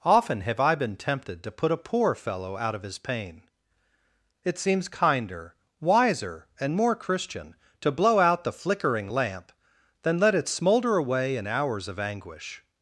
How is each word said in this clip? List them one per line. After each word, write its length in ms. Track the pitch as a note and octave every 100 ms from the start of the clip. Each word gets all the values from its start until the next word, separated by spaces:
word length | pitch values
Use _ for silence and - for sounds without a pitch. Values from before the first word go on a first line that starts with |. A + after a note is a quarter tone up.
Often 380 | D#3+ A3 - A2+
have 180 | G#2 A2+
I 140 | C#3
been 220 | D#3+ B2
tempted 480 | F#2+ - C#3 - F2
to 80 | G#2+
put 200 | - D#3+
a 140 | D#3+
poor 300 | - A#3 G#3+
fellow 420 | - - F#2 F#2 G2
out 160 | A2+
of 80 | G#2
his 160 | G2 -
pain; 460 | - A#2+ F#2+ E2 _ _ _ _ _ _ _ _ _ _
it 140 | F3+ F3
seems 300 | G3 F#3+ F3
kinder, 720 | - E3 C3+ G#2+ F2+ E2 _ _ _
wiser, 680 | D#3+ G#3+ B3 D3 F#2+ D#2+ _ _
and 160 | C#3
more 220 | F3 A#3 A3
Christian 580 | - F#3 - F#2+ D2+ - _ _
to 100 | D3+
blow 260 | C3+ G#3+ G#3+
out 280 | F3 F3 A#2
the 120 | -
flickering 520 | E3+ G3 D3+ A2+ G2
lamp 440 | B2 A#2 F#2 - _ _ _ _ _
than 160 | E3 E3+
let 160 | G#3+ F#3+
it 120 | -
smoulder 500 | - F3 A#3 B3 G3
away 380 | C3 C3 C3 B2+
in 120 | G2+
hours 400 | A#2+ C#3+ G#2+ F#2
of 100 | F#2+
anguish. 680 | G#2 G#2 E2+ D#2 - - _ _